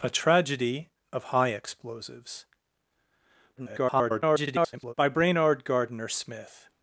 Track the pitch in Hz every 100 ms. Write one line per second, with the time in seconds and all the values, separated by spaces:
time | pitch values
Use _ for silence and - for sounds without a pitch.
0 | 123 - 160 175 143 139 123 135 165 _
1 | _ 131 - 127 127 101 - - 117 113
2 | 107 120 123 - _ _ _ _ _ _
3 | _ _ _ _ _ - 127 - 127 135
4 | 120 110 160 151 147 143 165 127 120 120
5 | 143 135 175 170 156 135 - 127 117 117
6 | 113 - - 110 107 - _ _